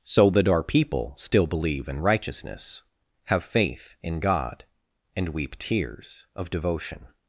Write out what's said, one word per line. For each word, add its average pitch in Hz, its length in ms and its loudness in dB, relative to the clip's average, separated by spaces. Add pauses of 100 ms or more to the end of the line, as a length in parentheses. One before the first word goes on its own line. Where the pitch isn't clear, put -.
So 101 280 6
that 92 160 4
our 85 160 2
people 67 540 -2
still 95 300 2
believe 78 400 -4
in 69 120 -6
righteousness, - 840 -2 (420)
have 92 180 0
faith - 580 -2
in 82 180 -4
God 78 460 -2 (520)
and 90 140 -2
weep 76 280 -6
tears - 760 -6
of 90 160 -8
devotion. 85 560 -4 (220)